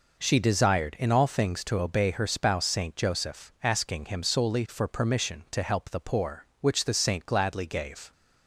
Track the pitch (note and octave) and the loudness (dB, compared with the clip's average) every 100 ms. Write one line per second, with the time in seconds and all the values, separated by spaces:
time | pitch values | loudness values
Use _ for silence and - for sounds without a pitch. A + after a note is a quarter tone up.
0 | _ _ - B2+ A2+ G2+ G#2+ F#2 D2+ - | _ _ 2 4 4 4 4 4 0 -2
1 | A#2+ A#2+ C#3+ - G2+ F2+ - G2+ F2 G#2+ | 2 4 4 2 0 -2 -2 -2 0 0
2 | G2+ F2 G#2+ - A2+ F#2 - - E2+ - | 0 0 -4 0 2 2 0 -2 -4 -2
3 | G2+ E2+ E2 - - _ A#2+ G#2+ - E2 | -2 0 -6 -10 -20 _ 0 0 -2 -6
4 | D2+ F#2 - - A#2 A#2+ A2+ - G#2+ - | -6 -4 0 0 2 0 -4 -4 -4 0
5 | A2+ B2 - D#2 - - F2+ F#2+ - F2+ | 0 0 -2 -8 -6 -4 -2 -4 -2 -8
6 | - A#2 E2 C#2+ - _ C#3 - - A2+ | -2 -2 -2 -6 -18 _ 0 0 0 0
7 | - F2+ - A2 F#2+ F#2+ F2 E2+ D2 - | 0 -2 0 2 2 -2 -4 -4 -6 -12
8 | - _ _ _ | -18 _ _ _